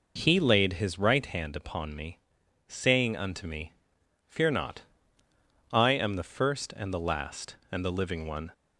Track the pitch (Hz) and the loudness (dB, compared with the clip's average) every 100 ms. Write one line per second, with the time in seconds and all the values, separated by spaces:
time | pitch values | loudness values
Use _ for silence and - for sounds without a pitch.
0 | _ - - 185 143 101 98 - 101 87 | _ -2 2 4 6 6 6 2 -2 2
1 | 104 139 - 90 76 76 - 85 76 73 | 2 2 0 -6 -6 -8 -8 -6 -6 -8
2 | 80 - _ _ _ _ _ - 131 127 | -10 -12 _ _ _ _ _ 0 4 4
3 | 120 107 98 87 87 78 78 _ _ _ | 2 -2 -6 -6 -8 -8 -10 _ _ _
4 | _ _ _ - 160 117 131 - - _ | _ _ _ -2 0 0 -4 -10 -20 _
5 | _ _ _ _ _ _ _ 117 120 135 | _ _ _ _ _ _ _ 4 4 4
6 | 104 95 - - 135 139 - - 98 90 | 0 -2 -6 -2 -2 -2 -8 -8 -4 -2
7 | 85 76 69 - - - _ 90 92 87 | 0 -2 -4 -10 -14 -18 _ -4 -2 -2
8 | 90 82 80 76 82 _ _ | -2 -4 -4 -6 -8 _ _